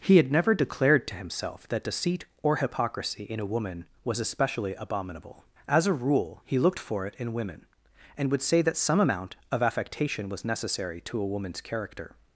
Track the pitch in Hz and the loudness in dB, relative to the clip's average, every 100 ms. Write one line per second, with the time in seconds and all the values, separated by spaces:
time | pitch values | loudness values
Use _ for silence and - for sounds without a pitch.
0 | - 190 131 147 196 214 143 - 135 147 | 8 8 8 2 4 2 0 4 6 6
1 | - 92 90 - 90 - - 110 113 - | 2 -10 -8 -6 -8 -8 -4 -4 -4 -2
2 | 175 180 - _ 147 151 135 - 117 - | -2 -2 -8 _ 0 2 0 0 -2 -4
3 | - - 104 110 101 113 104 87 - _ | -8 -8 -6 -4 -2 -2 -2 -6 -12 _
4 | 123 113 110 - 135 - 98 95 107 104 | -4 -2 -4 0 0 0 -4 -6 -4 -4
5 | 92 82 - - - _ - 147 185 147 | -4 -10 -14 -20 -20 _ 2 2 4 0
6 | 127 139 82 - - 131 160 - - 104 | 2 2 0 -8 -2 2 2 0 -6 -4
7 | 95 - 117 117 104 - - _ _ _ | -4 -6 -6 -4 -6 -8 -18 _ _ _
8 | - - 139 135 - 170 160 - - 175 | -18 -4 0 0 4 4 4 0 2 4
9 | 170 92 95 - _ 120 117 - 101 - | 4 2 -4 -12 _ 0 2 0 -6 -4
10 | 147 - 98 98 113 113 107 - 90 85 | -4 -2 -6 -6 -4 -4 -4 -4 -6 -8
11 | - 113 98 104 95 87 - 113 101 - | -6 -4 -2 -2 -4 -8 -6 -6 -6 -10
12 | 82 - _ | -14 -16 _